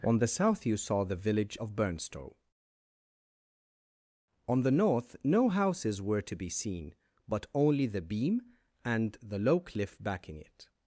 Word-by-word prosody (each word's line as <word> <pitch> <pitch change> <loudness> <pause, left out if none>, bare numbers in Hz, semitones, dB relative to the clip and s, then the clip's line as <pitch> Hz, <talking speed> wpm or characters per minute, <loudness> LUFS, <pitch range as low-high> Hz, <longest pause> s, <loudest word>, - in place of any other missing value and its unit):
On 115 0 +4
the 120 +1 +3
south 200 - +2
you 110 -3 +2
saw 100 -1 0
the 95 0 -4
village 105 +2 -1
of 110 -1 -8
Burnstow. 95 -7 -4 2.1
On 125 +2 +3
the 130 0 +3
north 135 - +3
no 230 - +5
houses 180 - 0
were 105 +1 0
to - - -8
be 95 -3 -8
seen, 85 -2 -5 0.3
but 105 -1 -3
only 140 -1 +4
the 100 -5 -4
beam 130 - -1 0.4
and 115 -3 -1
the 105 -3 -7
low 165 - +4
cliff 105 - -6
backing 95 -6 -6
it. 75 - -21
110 Hz, 155 wpm, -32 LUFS, 100-135 Hz, 2.1 s, no